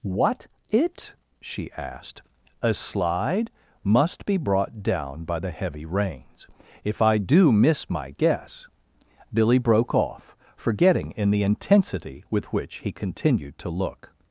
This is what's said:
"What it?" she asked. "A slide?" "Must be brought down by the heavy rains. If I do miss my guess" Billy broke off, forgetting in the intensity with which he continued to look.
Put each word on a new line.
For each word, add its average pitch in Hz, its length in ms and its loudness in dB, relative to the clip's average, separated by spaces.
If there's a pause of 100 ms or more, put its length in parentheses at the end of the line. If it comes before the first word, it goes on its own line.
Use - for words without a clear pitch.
"What 107 440 -2 (240)
it?" - 400 -2 (280)
she - 380 -10
asked. 67 460 -12 (400)
"A 113 100 2
slide?" 104 760 -2 (320)
"Must 117 420 2
be 196 120 0
brought 101 440 -2
down 82 440 -4
by 82 140 -2
the 90 120 -6
heavy 78 340 -8
rains. 85 640 -6 (360)
If - 180 -2
I 110 180 4
do 139 320 4
miss 120 380 4
my 71 220 -6
guess" - 560 -4 (680)
Billy 113 240 4
broke 117 360 2
off, 85 420 -4 (220)
forgetting 113 540 0
in 101 200 0
the 104 120 2
intensity 101 840 0
with - 240 0
which 95 240 -4
he - 140 -6
continued 92 680 -2
to - 100 -8
look. 87 420 -6 (200)